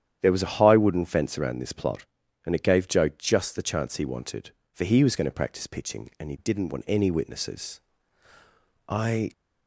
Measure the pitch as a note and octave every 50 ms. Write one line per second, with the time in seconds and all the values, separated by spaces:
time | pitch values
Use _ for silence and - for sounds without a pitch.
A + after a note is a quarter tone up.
0 | _ _ _ _ - F#2+ F#2 F#2 F#2 - - - G#2+ G#2+ A2 A2 G#2 G2+ F2 F2+
1 | F2 - - E2 D2 - - - D2+ B1+ B1 B1 B1+ - - - - C2+ - -
2 | - _ _ _ _ _ _ _ _ E2 F2 D#2 - G2+ F#2 F#2 F#2 - - F#2
3 | D#2+ D2+ - _ - - A2 G2 - - - - - - - E2 C2+ - - -
4 | D#2 C2 B1+ A#1+ B1 - - A1+ - - _ _ _ _ _ - F2+ F#2+ A#2 B2+
5 | D3 B2+ - - D#2+ C2+ - - C2+ - - - - - - - - - - G#1+
6 | G#1+ - _ _ D2+ D2+ C#2 - _ - G#2+ G#2 G2 D#2+ - C2 - - G#2 G#2
7 | G2+ F#2+ E2 D#2+ - - - - - - - F#2+ - - - - _ _ _ _
8 | _ _ _ _ _ _ - - _ _ _ _ _ _ _ _ _ - - A2
9 | A2 A#2 A#2 A2 A2 - - _ _ _ _ _ _